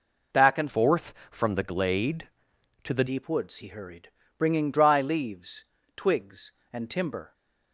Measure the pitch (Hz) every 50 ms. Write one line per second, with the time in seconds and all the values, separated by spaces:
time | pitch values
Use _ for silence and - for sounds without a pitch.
0 | _ _ _ _ _ _ - 135 135 135 - - 156 139 - 113 113 135 170 165
1 | - - - - - - - - 117 107 98 92 90 - 87 90 95 92 92 95
2 | 107 139 165 165 - _ _ _ _ _ _ _ _ _ _ _ _ - 127 120
3 | 127 123 135 131 - - 160 139 98 - - - 107 98 90 107 98 90 85 87
4 | - - _ _ _ _ _ _ 160 160 165 156 151 147 131 151 151 151 147 143
5 | 135 135 165 160 135 113 98 87 90 - - - - _ _ _ _ _ _ -
6 | - 190 175 120 101 98 104 - - - _ _ _ _ - 120 117 113 - 185
7 | 180 151 123 95 78 - _ _ _ _ _ _ _ _